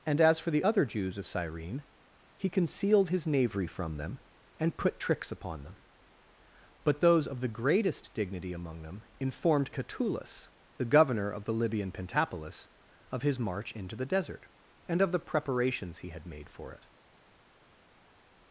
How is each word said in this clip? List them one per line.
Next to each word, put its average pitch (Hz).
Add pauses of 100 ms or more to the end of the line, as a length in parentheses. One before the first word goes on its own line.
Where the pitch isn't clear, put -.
And 151
as 160
for -
the 151
other 202
Jews 98
of 95
Cyrene, 85 (540)
he 190
concealed 196
his 165
knavery 120
from 80
them, 82 (400)
and 160
put -
tricks -
upon 80
them; 76 (1080)
but 143
those 170
of 127
the 127
greatest 147
dignity 92
among 82
them 87 (160)
informed 139
Catullus, - (300)
the 123
governor 120
of 101
the 113
Libyan 107
Pentapolis, 92 (440)
of 127
his 139
march 101
into 98
the 127
desert, 151 (400)
and 180
of 185
the 175
preparations 127
he 92
had 82
made 76
for 71
it. - (1600)